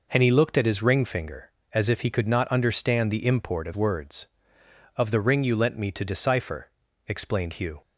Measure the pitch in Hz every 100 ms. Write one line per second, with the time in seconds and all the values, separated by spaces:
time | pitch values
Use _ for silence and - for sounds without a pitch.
0 | _ 127 127 127 160 147 113 101 117 135
1 | 123 87 78 69 - _ _ 110 107 117
2 | 123 - 107 120 127 127 120 - - 117
3 | 110 107 123 127 - 85 80 98 107 87
4 | 71 - - _ _ _ _ _ _ -
5 | 113 110 104 143 131 110 117 - 101 -
6 | 98 95 135 127 - 73 - _ _ _
7 | - 98 - 101 87 - 87 78 _